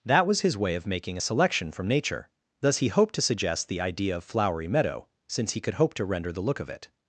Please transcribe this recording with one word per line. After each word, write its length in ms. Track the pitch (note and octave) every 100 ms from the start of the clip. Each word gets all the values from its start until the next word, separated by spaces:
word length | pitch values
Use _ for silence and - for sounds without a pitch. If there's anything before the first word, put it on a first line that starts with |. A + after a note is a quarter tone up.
That 200 | A2+ D3+
was 160 | F#3 G#3
his 160 | F#3+ G#2
way 180 | G2
of 120 | E2+ G2
making 300 | F#2 F#2 F2+
a 40 |
selection 520 | - A2+ F3+ - E2
from 160 | - F#2+
nature; 420 | C#3 - C2 - _ _ _
thus 160 | C#3 C#3
he 100 | B2+
hoped 280 | G3 G#3+
to 60 | -
suggest 460 | - A2+ F2+ E2 -
the 140 | F2+
idea 340 | F#2 F#2 G2
of 80 | F2
flowery 440 | - A2+ G2+ E2 E2
meadow, 400 | D3+ F#2 A#1+ - _ _
since 260 | - A2
he 80 | A2
could 140 | -
hope 180 | G2 D#3
to 100 | -
render 260 | F#2+ F2+ F2
the 100 | F2
look 180 | G#2 C#3
of 100 | C2+
it. 200 | C2+ - _